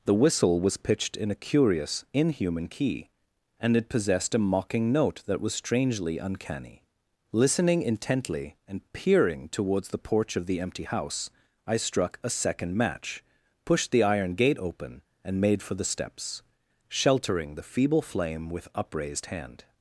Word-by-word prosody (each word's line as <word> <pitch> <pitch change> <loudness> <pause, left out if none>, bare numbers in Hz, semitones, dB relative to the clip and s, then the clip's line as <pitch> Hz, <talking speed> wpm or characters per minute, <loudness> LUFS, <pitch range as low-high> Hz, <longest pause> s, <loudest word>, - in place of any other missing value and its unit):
The 100 - +5
whistle 105 - +5
was 95 +1 +2
pitched - - 0
in 110 - -4
a 100 - -5
curious, 95 - +2
inhuman 100 - 0
key, - - -3 0.5
and 115 +1 +3
it 115 0 +1
possessed 100 -6 +1
a 110 -4 +3
mocking 115 +5 +1
note 155 +2 +2
that - - -2
was 110 +1 -2
strangely 115 -12 0
uncanny. 80 -10 -8 0.5
Listening 170 - +4
intently 110 - -2
and 95 -1 -9
peering 90 - +3
towards 95 -2 -1
the - - -7
porch 110 0 0
of 85 - -2
the 90 -2 -2
empty 90 -1 -7
house, - - -4 0.4
I - - +1
struck - - -1
a - - -3
second 90 +2 -1
match, 120 0 -2 0.4
pushed 170 -1 +2
the 120 -2 +6
iron 100 -3 +2
gate 130 +10 +4
open 75 -8 -8 0.2
and 95 0 -2
made 105 -1 +3
for - - -6
the - - -5
steps, - - -4 0.4
sheltering 90 - +1
the 85 - -10
feeble 145 +5 +2
flame 80 -3 -5
with 85 +1 -8
upraised 70 -1 -5
hand. - - -10
100 Hz, 160 wpm, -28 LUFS, 85-120 Hz, 0.5 s, the